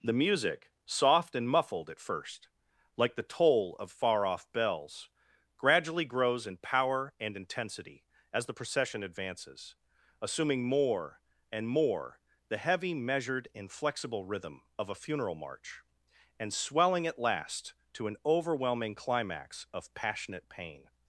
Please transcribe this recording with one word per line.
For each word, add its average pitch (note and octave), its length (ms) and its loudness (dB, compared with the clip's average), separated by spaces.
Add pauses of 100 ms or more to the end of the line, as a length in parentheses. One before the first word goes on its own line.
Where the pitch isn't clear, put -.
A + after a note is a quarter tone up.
The A#2 100 0
music, C3 580 0 (160)
soft D3+ 480 6
and A#2+ 120 -2
muffled B2 400 2
at D#2+ 120 -14
first, - 480 -8 (500)
like A#2+ 180 4
the - 140 -6
toll A#2 500 6
of F#2+ 120 -8
far G#2+ 340 4
off F#2 260 -2
bells, F#2 580 -2 (500)
gradually D#3+ 460 4
grows B2 420 2
in F#2 100 -8
power C3 640 0
and G#2+ 180 -4
intensity - 640 -10 (300)
as A#2 140 -2
the - 60 -8
procession A#2+ 520 -2
advances, F#2 720 -10 (460)
assuming C3+ 420 0
more B2 560 2 (320)
and A2+ 160 -4
more A#2 540 0 (260)
the A2 80 -2
heavy, F3 380 0
measured, B2+ 600 -4
inflexible A2+ 680 -4
rhythm F2+ 380 -6 (160)
of G2+ 100 -4
a G2 80 -6
funeral B2 400 -4
march, C#2 460 -14 (580)
and G#2+ 140 -6
swelling E3+ 520 2
at D#3+ 140 -6
last G#2 540 -2 (180)
to A2 160 -6
an G#2+ 160 -4
overwhelming C3 680 2
climax G2+ 800 -4
of - 200 -10
passionate G#2 540 -6
pain. D2 400 -14 (200)